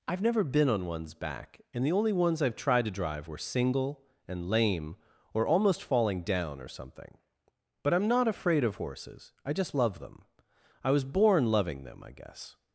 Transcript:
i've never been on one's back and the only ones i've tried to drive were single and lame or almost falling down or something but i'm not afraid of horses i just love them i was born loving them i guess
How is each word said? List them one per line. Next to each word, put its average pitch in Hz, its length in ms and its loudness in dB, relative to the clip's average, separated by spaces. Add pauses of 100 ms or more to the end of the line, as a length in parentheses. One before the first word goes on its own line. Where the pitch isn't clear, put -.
i've 180 140 -2
never 226 220 2
been 147 260 4
on 98 160 2
one's 82 280 -4
back 71 480 -8 (120)
and 120 120 0
the 147 60 2
only 208 220 2
ones 170 280 2
i've 127 140 0
tried 123 320 2
to 107 60 0
drive 78 380 -4
were 76 100 -8
single 131 680 -2 (240)
and 90 200 -4
lame 95 480 0 (360)
or 110 140 0
almost 190 360 2
falling 104 400 0
down 85 380 -2
or 64 80 -12
something - 480 -14 (680)
but 147 100 0
i'm 196 140 2
not 247 200 2
afraid 165 380 2
of 101 120 0
horses - 580 -10 (100)
i 143 100 -4
just 175 200 -2
love 113 260 0
them 55 240 -16 (600)
i 131 80 2
was 139 140 2
born 170 460 4
loving 87 320 2
them 52 200 -14
i 53 80 -14
guess - 440 -18 (180)